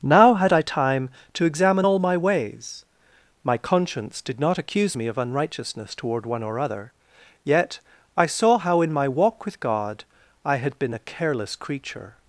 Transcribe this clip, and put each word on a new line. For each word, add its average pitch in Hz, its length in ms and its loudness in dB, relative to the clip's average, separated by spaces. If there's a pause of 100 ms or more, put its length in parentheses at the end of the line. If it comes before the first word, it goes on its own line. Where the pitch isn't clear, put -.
Now 202 300 8
had 190 180 2
I 160 120 4
time 131 480 -2 (220)
to - 120 0
examine 185 400 2
all 196 160 4
my 180 180 0
ways: 170 680 -4 (580)
my 123 160 2
conscience 175 640 -2
did 117 160 -8
not 156 180 0
accuse - 400 -2
me 113 140 -4
of 110 100 -4
unrighteousness 123 760 -6
toward 113 300 -4
one 117 180 -4
or 110 160 -6
other; 110 320 -6 (520)
yet 165 360 0 (380)
I 170 80 4
saw 226 320 2
how 175 240 2
in 160 120 0
my 143 140 0
walk 165 380 0
with - 160 -12
God, 107 420 -4 (420)
I 143 120 0
had 131 240 -6
been 120 140 -2
a - 140 -12
careless 135 460 -4
creature. 113 640 -12 (120)